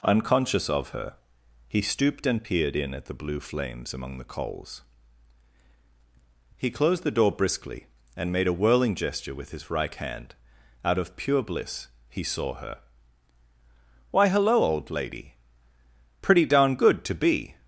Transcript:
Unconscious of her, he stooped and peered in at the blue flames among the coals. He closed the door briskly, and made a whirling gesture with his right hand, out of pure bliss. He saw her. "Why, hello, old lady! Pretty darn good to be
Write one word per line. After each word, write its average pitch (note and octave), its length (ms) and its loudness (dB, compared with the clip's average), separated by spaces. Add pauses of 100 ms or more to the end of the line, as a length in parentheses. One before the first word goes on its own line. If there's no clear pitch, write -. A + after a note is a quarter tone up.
Unconscious A2 640 2
of C#2+ 220 -2
her, G#1+ 240 -8 (540)
he G#2+ 140 0
stooped - 440 -2
and A#2 180 0
peered D#2 360 0
in C#2 180 -4
at C2+ 120 -10
the C#2+ 80 -10
blue D2 260 -6
flames A#1+ 520 -8
among C2 240 -8
the B1+ 80 -12
coals. G1+ 580 -10 (1700)
He B2+ 140 -2
closed E3+ 320 0
the C#3 80 0
door G#2+ 220 4
briskly, - 540 -2 (300)
and F2 160 -2
made F2+ 160 2
a F2 40 2
whirling A2+ 440 2
gesture C#2 380 -6
with C#2 160 -12
his D2+ 200 -12
right D#2 240 -2
hand, A#1+ 400 -10 (480)
out F2+ 160 2
of F2 160 -6
pure C#3 280 0
bliss. - 460 -8 (200)
He F#2 140 -6
saw C#2 320 -4
her. A1 240 -12 (1300)
"Why, G3 180 6
hello, G3+ 340 4
old D#2 260 0
lady! B1+ 460 -6 (840)
Pretty F3 240 6
darn C3+ 320 6
good G#3 260 4
to - 120 -4
be A2 400 0 (120)